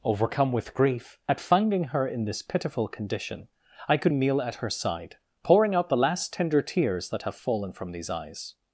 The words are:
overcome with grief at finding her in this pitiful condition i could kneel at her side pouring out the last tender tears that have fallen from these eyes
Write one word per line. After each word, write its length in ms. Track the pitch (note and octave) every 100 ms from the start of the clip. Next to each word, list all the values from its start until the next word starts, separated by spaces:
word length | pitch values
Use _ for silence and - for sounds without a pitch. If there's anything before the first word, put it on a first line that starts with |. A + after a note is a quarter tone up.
overcome 480 | - G#2 A2+ - C3+
with 220 | A#2+ -
grief 460 | - C3+ B2 - - -
at 100 | -
finding 460 | - F3+ A3 G3
her 220 | D3 D3+ C3
in 180 | B2
this 160 | G#2+ F#2+
pitiful 460 | - - - - G#2+
condition 640 | - G#2 G#2+ - G#2 - _ _ - -
i 100 | D3
could 160 | F3
kneel 320 | C#3+ C3 C#3
at 140 | B2 -
her 140 | A2+
side 480 | - G2+ E2+ E2 - _ _
pouring 320 | - F#3+ G#3+ F#3
out 140 | F3
the 80 | A#2+
last 360 | C3+ F3 -
tender 280 | - E3+ D3
tears 480 | - - B2+ F2+ -
that 120 | A2
have 140 | G#2 -
fallen 360 | - A2 G2
from 200 | - F2+
these 180 | F2 E2
eyes 460 | E2 D#2 G2 - _ _